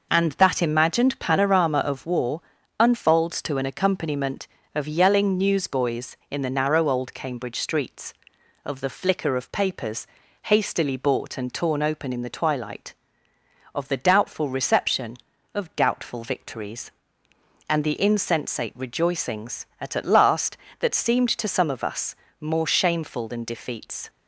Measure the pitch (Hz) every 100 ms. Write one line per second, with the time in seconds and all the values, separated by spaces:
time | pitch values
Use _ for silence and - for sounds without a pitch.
0 | _ 170 165 - 190 - 160 156 165 -
1 | 254 - - 165 196 190 165 147 - 135
2 | 160 175 123 156 _ _ _ - 240 233
3 | - 165 165 - - 139 135 - 196 196
4 | 156 143 139 135 - _ _ 156 147 156
5 | 185 202 202 185 196 196 - 131 123 117
6 | 127 - _ 147 131 135 135 160 156 127
7 | 127 - 135 123 123 - - 156 127 -
8 | - - _ _ _ _ - 131 135 -
9 | 185 180 151 127 - - 196 - 117 110
10 | - _ _ _ - 214 202 - 143 131
11 | 147 127 - - 127 - 170 147 151 156
12 | 131 123 123 - 160 139 104 - - -
13 | _ _ _ _ _ _ - - 135 131
14 | 180 196 - - 147 131 - 214 - -
15 | 117 123 _ _ _ 208 175 - 131 -
16 | - 120 113 - - 117 104 113 - _
17 | _ _ _ _ _ _ - 156 151 -
18 | 208 208 - 160 - - 117 123 127 -
19 | 170 175 - 110 113 - - _ - -
20 | - 214 123 160 - - - - 160 -
21 | - 240 247 - 202 - 165 131 82 -
22 | - - _ _ 151 160 160 - 180 170
23 | 156 127 113 120 117 117 - 117 - -
24 | - _